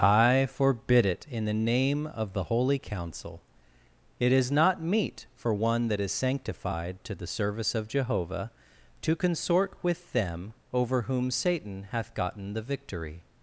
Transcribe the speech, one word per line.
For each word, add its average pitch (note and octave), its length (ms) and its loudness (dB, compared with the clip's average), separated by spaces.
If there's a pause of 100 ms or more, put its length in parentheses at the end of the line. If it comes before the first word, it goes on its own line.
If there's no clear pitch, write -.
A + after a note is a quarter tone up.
"I A#2+ 440 6
forbid B2 580 2
it F#2 240 0
in A2+ 160 -4
the G#2+ 80 0
name C3 540 0
of A2 260 -6
the F#2+ 120 -2
holy B2+ 360 2
council; F2 640 -8 (800)
it B2 100 4
is B2+ 180 4
not E3 320 2
meet E3+ 540 -2
for - 180 -2
one A2+ 360 2
that G#2 100 0
is G2+ 140 0
sanctified F#2+ 880 -4
to G2 140 -6
the F2+ 100 -8
service G#2 480 -2
of G#2+ 140 -2
Jehovah G2+ 640 -2 (480)
to D#3+ 160 0
consort F3 680 0
with - 300 -2
them F#2 400 -2 (200)
over B2 300 2
whom B2+ 300 -2
Satan G#2 580 -4
hath A#2 240 -4
gotten G2 380 -4
the A2 100 -4
victory. E2+ 600 -6 (200)